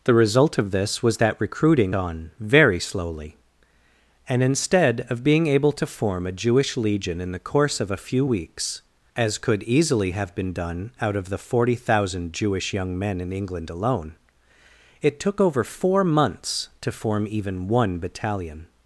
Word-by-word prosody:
The 125 - +5
result 125 +7 +5
of 100 - 0
this 100 +4 -1
was 115 -2 +3
that 110 -2 +2
recruiting 110 - +3
on 85 -4 -5
very 110 - +6
slowly, 80 -5 -7 0.9
and 125 0 +1
instead 135 0 +3
of 125 -1 -4
being 155 +3 +4
able 145 +1 +4
to 160 +2 -4
form 95 - -4
a 90 - -6
Jewish 120 +8 +2
legion 100 -7 -2
in 90 0 -6
the 90 0 -10
course 145 0 +2
of 105 - -3
a 100 - -2
few 130 +7 -1
weeks, 115 - -3 0.4
as 110 -3 +1
could 110 -4 -1
easily 120 - +2
have 100 -3 -5
been 95 -3 -5
done 90 +6 -7
out 105 -3 -1
of 95 -2 -5
the 100 -3 -5
forty 120 +2 +1
thousand 100 -8 -1
Jewish 95 +1 -2
young 95 -3 -4
men 100 -2 -3
in 90 +1 -7
England 90 -4 -7
alone, 85 -3 -3 0.9
it 145 -1 +1
took 200 +1 -2
over 160 - +3
four 190 - +1
months 150 -5 0
to - - -4
form 105 -1 -3
even 100 -3 -6
one 110 -7 +1
battalion. 85 -5 -7
105 Hz, 170 wpm, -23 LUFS, 90-130 Hz, 0.9 s, very